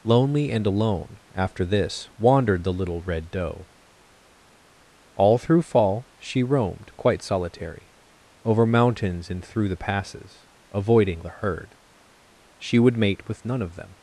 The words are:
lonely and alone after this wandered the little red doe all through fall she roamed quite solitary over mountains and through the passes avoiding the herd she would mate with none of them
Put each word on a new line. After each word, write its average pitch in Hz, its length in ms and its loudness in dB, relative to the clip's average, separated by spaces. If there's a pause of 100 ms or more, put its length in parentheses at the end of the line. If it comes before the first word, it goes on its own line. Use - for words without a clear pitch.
lonely 139 460 2
and 110 160 -2
alone 101 540 -2 (120)
after 95 320 -4
this 90 540 -2
wandered 113 460 2
the 92 100 -2
little 87 300 -4
red 82 260 -6
doe - 400 -8 (1400)
all 101 240 4
through 165 240 2
fall 110 460 0 (100)
she - 240 -4
roamed 123 560 -2
quite 117 240 0
solitary 85 720 -8 (520)
over 113 220 4
mountains 113 640 0
and 90 160 -8
through 104 240 -2
the 90 80 -4
passes - 720 -10 (240)
avoiding 98 500 2
the 82 220 -14
herd 92 340 -6 (800)
she - 220 -2
would 120 180 4
mate 101 320 -2
with - 160 -10
none 120 200 -4
of 87 100 -8
them 92 180 -16 (100)